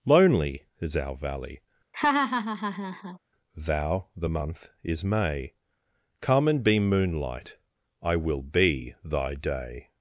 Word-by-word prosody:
"Lonely 135 - +6 0.2
is - - -2
our 70 0 -3
valley, 70 -1 -8 1.9
thou 80 +4 -2
the 85 -2 -3
month 80 0 -5
is 85 +3 -3
May, 85 -10 -1 0.7
Come 135 +3 +4
and 150 -4 +3
be 110 0 +6
moonlight, 90 -11 0 0.5
I 85 -1 +2
will 80 -4 -2
be 70 -5 +2
thy 65 +1 -2
day. 65 -4 -6
80 Hz, 110 wpm, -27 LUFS, 70-95 Hz, 1.9 s, Lonely